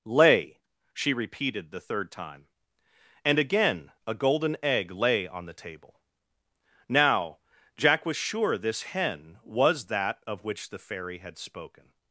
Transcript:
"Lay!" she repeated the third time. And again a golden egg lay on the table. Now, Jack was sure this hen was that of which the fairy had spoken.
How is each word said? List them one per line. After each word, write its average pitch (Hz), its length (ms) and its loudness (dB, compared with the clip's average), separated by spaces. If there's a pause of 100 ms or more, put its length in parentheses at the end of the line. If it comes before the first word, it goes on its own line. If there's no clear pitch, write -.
"Lay!" 123 540 6 (340)
she - 200 -2
repeated 110 580 -4
the 90 100 -8
third 101 300 -6
time. 73 360 -14 (800)
And 147 140 4
again 147 520 0 (160)
a 113 80 -4
golden 151 480 0
egg 120 280 -2
lay 104 360 0
on 87 180 -10
the 85 80 -14
table. - 480 -18 (880)
Now, 120 520 2 (380)
Jack 156 280 4
was 160 120 -4
sure 202 400 -2
this 110 260 -4
hen 90 600 -6
was 131 440 0
that 101 380 -4
of 104 180 -8
which 107 260 -6
the 101 100 -12
fairy 90 400 -10
had 85 180 -14
spoken. 71 560 -16 (180)